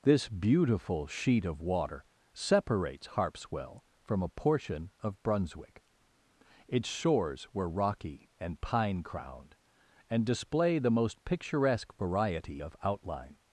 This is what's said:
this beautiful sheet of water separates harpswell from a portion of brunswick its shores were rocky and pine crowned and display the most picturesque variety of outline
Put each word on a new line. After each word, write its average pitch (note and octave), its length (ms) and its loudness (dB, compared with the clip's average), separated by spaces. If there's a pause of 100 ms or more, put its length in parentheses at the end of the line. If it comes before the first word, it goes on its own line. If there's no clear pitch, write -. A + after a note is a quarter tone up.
this C#3+ 260 6
beautiful G#2 760 2
sheet A#2 400 2
of D#2 160 -4
water E2+ 440 -2 (280)
separates F#2+ 760 0
harpswell E2 720 -6 (220)
from G2 200 -2
a E2+ 60 -4
portion G2 600 -2 (140)
of G2+ 180 -6
brunswick G2 640 -4 (840)
its B2 220 -2
shores F#2 640 0
were F#2+ 160 -2
rocky F2+ 580 -2 (120)
and F2 220 -6
pine G#2 420 0
crowned C2+ 520 -12 (540)
and A#2 160 2
display D#3+ 540 0
the B2 100 2
most A2+ 340 2
picturesque C3+ 760 0
variety F2 640 -2
of D2+ 200 -10
outline D#2+ 580 -6 (140)